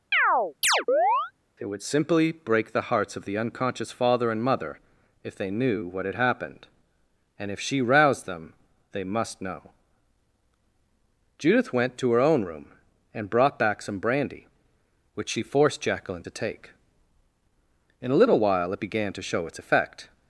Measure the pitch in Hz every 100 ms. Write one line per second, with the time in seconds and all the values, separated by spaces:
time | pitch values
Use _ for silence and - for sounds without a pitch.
0 | _ 659 466 269 196 - - - 370 554
1 | 740 1017 1077 _ _ _ 107 101 - 143
2 | 156 165 160 160 - 110 113 117 - 113
3 | 101 95 92 101 113 - 127 120 110 -
4 | 123 123 117 110 123 117 78 69 _ _
5 | _ _ - - 98 104 131 95 87 92
6 | 95 95 123 117 80 - - _ _ _
7 | _ _ _ - 101 98 - 139 120 143
8 | 151 120 - 85 80 _ _ _ _ 101
9 | 95 110 110 - 95 80 - _ _ _
10 | _ _ _ _ _ _ _ _ _ _
11 | _ _ _ _ 147 233 - 123 123 -
12 | 123 117 139 156 92 78 71 _ _ _
13 | _ 113 101 117 139 - 110 101 - 98
14 | 113 139 120 - _ _ _ _ _ _
15 | _ - - 117 110 139 147 - - 92
16 | - 87 92 - 110 76 - _ _ _
17 | _ _ _ _ _ _ _ _ _ _
18 | 127 147 240 165 104 92 87 101 101 113
19 | 104 95 92 104 82 - - 139 80 -
20 | - _